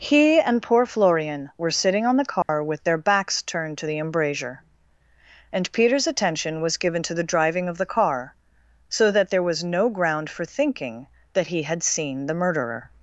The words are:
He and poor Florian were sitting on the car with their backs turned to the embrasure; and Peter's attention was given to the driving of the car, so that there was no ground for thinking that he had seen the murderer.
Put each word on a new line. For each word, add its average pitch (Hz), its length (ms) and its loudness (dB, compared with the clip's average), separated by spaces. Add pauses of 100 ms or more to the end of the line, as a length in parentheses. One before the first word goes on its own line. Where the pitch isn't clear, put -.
He 302 360 6
and 240 240 0
poor 240 240 4
Florian 156 720 0
were 165 100 -2
sitting 196 380 0
on 254 100 2
the 277 80 2
car 151 380 -2
with 151 200 -6
their 165 140 2
backs 196 460 0
turned 156 340 -6
to 160 100 -6
the 151 120 -2
embrasure; 147 640 -4 (880)
and 185 220 -2
Peter's 240 340 4
attention 160 540 -2
was 160 180 -2
given 170 240 -2
to 175 100 -6
the 165 160 -4
driving 170 380 0
of 170 100 -6
the 185 140 -4
car, 143 420 0 (540)
so 214 240 2
that 196 180 2
there 185 140 2
was 170 180 0
no 175 280 0
ground 160 400 0
for - 160 -8
thinking 135 640 -4 (260)
that 175 140 0
he 165 160 -2
had 160 200 -4
seen 139 440 -4
the 156 80 -2
murderer. 151 560 -2 (120)